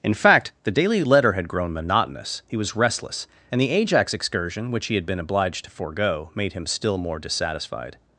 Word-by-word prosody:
In 105 - +1
fact, 105 - +7
the - - -1
daily 190 +6 +3
letter 140 -6 +6
had 90 -3 -4
grown 90 -1 -3
monotonous. 80 +1 -1
He - - -6
was 105 -5 -3
restless, - - 0 0.2
and 125 - -1
the 135 +1 +2
Ajax 200 +1 +3
excursion, 105 +8 -3
which 115 -2 -3
he 110 - -1
had 95 -5 -1
been 95 -1 -3
obliged 95 0 -2
to - - -15
forego, 80 +2 -3
made 100 -2 -3
him 85 -4 -9
still 105 -4 -1
more 85 -3 -5
dissatisfied. - - -5
100 Hz, 200 wpm, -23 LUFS, 85-125 Hz, 0.2 s, fact